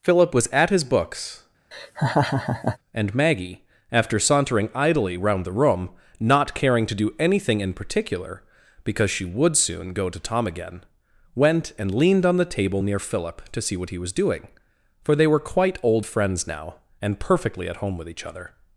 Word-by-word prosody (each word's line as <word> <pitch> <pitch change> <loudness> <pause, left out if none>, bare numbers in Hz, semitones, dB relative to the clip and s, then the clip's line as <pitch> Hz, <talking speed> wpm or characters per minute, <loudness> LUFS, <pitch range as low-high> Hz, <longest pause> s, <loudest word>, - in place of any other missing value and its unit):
Philip 175 -2 +5
was 120 -1 +3
at 170 +9 +4
his 190 -4 +4
books, 130 - -3 1.5
and 105 0 -3
Maggie, 125 - 0 0.3
after 115 -1 +2
sauntering 115 -2 +3
idly 145 - +1
round 95 -1 -1
the 90 - -8
room, 100 -6 +1 0.3
not 140 +6 +3
caring 120 -5 +2
to 110 - -4
do 105 +1 -2
anything 165 - +2
in 95 -2 -3
particular, - - -5 0.4
because - - 0
she 95 - -2
would 150 - +2
soon 95 - +2
go 95 -1 -2
to 95 +2 -11
Tom 115 0 -2
again, 90 +1 -10 0.5
went 150 +4 +3
and 100 -3 -4
leaned 185 - +4
on 180 0 +4
the 180 - +3
table 100 - -2
near 100 +1 -1
Philip 85 -3 -7
to 115 - -5
see 100 - -2
what 90 -1 -8
he 90 - -8
was 90 +1 -6
doing, - - -1 0.5
for 150 - +2
they 155 +1 +6
were 155 -1 +4
quite 185 +4 0
old 110 -1 +2
friends 100 -6 -1
now, - - -10 0.2
and 100 0 -4
perfectly 170 - -1
at - - -8
home 100 -3 -5
with 85 0 -12
each 85 - -11
other. - - -14
110 Hz, 180 wpm, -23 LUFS, 95-150 Hz, 1.5 s, they